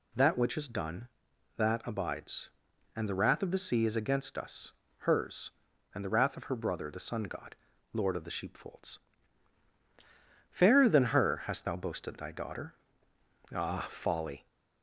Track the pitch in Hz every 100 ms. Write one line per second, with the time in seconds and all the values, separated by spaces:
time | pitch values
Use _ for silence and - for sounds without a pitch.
0 | _ 113 139 170 120 - 143 107 80 87
1 | 123 _ _ _ _ - 110 117 - 101
2 | 85 76 - - - _ _ _ _ -
3 | 107 95 110 147 185 185 - 117 113 110
4 | 107 139 - - - - - _ _ _
5 | - 135 67 - - _ _ _ _ 101
6 | 98 110 135 - - 123 110 87 76 92
7 | - 113 104 - - - _ _ _ 107
8 | 98 90 76 - 90 - - - - -
9 | _ _ _ _ _ _ _ _ _ -
10 | - - _ _ _ - 180 262 262 143
11 | 120 139 90 78 - 95 - 87 87 80
12 | - 76 78 78 76 - 160 _ _ _
13 | _ _ _ _ - - 85 90 - -
14 | 101 82 80 71 _ _ _ _